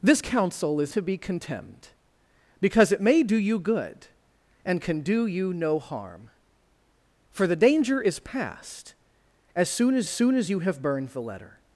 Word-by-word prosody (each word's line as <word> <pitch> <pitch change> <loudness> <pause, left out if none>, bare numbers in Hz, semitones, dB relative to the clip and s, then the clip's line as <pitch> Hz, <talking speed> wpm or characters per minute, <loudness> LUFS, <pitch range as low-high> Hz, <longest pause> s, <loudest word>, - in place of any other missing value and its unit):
This 295 -1 +6
counsel 180 -10 -1
is 145 0 -3
to 210 - -1
be 190 +1 -4
contemned, 175 0 -9 0.7
because 205 +1 +6
it 205 0 +1
may 260 +10 +6
do 220 -6 +1
you 220 0 +1
good, 220 +5 -4 0.6
and 180 -2 -1
can 160 -3 -4
do 225 +8 0
you 185 -2 -3
no 160 -3 -1
harm: 95 - -13 1.0
for 195 - 0
the 175 +3 +1
danger 270 0 +5
is 195 -7 0
past 260 - -10 0.6
as 180 0 +1
soon 245 +2 +2
as 250 -4 0
soon 245 +2 +2
as 235 -7 0
you 195 -2 -1
have 180 -6 -3
burned 135 -2 -3
the 130 0 -9
letter. 115 -5 -14
190 Hz, 170 wpm, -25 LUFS, 160-230 Hz, 1.0 s, This